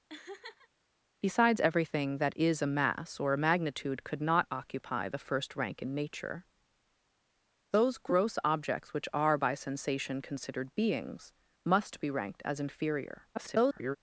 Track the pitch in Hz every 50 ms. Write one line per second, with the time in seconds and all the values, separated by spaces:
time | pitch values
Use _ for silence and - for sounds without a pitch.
0 | _ _ 311 302 - 349 403 - - 466 - _ 539 _ _ _ _ _ _ _
1 | _ _ _ _ - 196 - - 233 233 233 - - 165 156 170 165 - - 151
2 | 143 139 139 139 147 143 - - 160 165 160 151 151 143 143 147 143 123 - -
3 | 170 - - - 143 139 139 143 151 160 170 180 165 151 - - - 139 135 -
4 | _ - - 139 151 160 165 175 - _ 131 131 - - - 131 - - 131 117
5 | 95 98 - 143 - - 143 135 143 - - 143 127 98 - - - 131 135 147
6 | 147 147 - - - - - 175 185 _ _ _ _ _ _ _ _ _ _ _
7 | _ _ _ _ _ _ _ _ _ _ _ _ _ _ - 208 233 262 254 -
8 | _ - 180 180 202 226 - - - 151 156 156 147 - 107 - - - - 147
9 | - - - 147 151 156 151 143 139 123 139 - - 139 139 139 - 147 135 139
10 | - - 135 135 135 - 143 139 - - - 127 131 131 _ - 220 220 160 117
11 | 76 64 - - - - _ _ _ _ _ _ _ 170 180 202 202 - - -
12 | - 147 135 131 101 98 - - - - 147 139 143 139 - - 160 151 151 143
13 | - 50 50 - - _ _ - - - - 220 240 277 - - - - - _